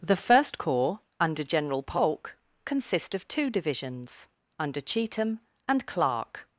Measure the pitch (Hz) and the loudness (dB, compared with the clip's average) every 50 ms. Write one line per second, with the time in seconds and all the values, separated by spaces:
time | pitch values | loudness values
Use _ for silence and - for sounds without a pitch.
0 | - 156 196 - - - 240 262 294 - - - - 165 135 123 127 147 196 - | 2 2 0 0 6 6 6 6 6 2 -4 -2 0 0 2 4 2 2 0 -4
1 | _ _ _ _ 170 165 156 147 147 135 - 156 151 147 139 135 139 - - 151 | _ _ _ _ 0 0 0 -2 -2 0 0 0 2 0 -2 -4 -4 -2 2 2
2 | - 160 151 - - - - _ _ _ _ _ _ - 285 277 - - - 165 | 4 4 2 -2 -8 -16 -18 _ _ _ _ _ _ -2 -2 -2 0 0 -2 -2
3 | - - - 185 - - - 302 294 269 226 190 156 160 135 - - 131 127 127 | -2 -4 -6 -8 -6 -4 -2 -2 -2 0 0 0 0 0 -2 -2 -6 -6 -8 -10
4 | 123 120 - - - _ _ _ _ _ _ - 156 143 131 143 - - - 226 | -12 -12 -14 -14 -16 _ _ _ _ _ _ -6 -4 -4 -4 -4 -4 -2 -2 -2
5 | 226 220 - - 220 220 220 226 _ _ _ _ _ - 269 269 - - - 185 | -2 -2 -2 -2 0 -2 -2 -4 _ _ _ _ _ 0 0 0 0 -2 0 2
6 | 160 135 123 113 117 _ - - - _ _ | 2 2 2 -2 -4 _ -12 -18 -18 _ _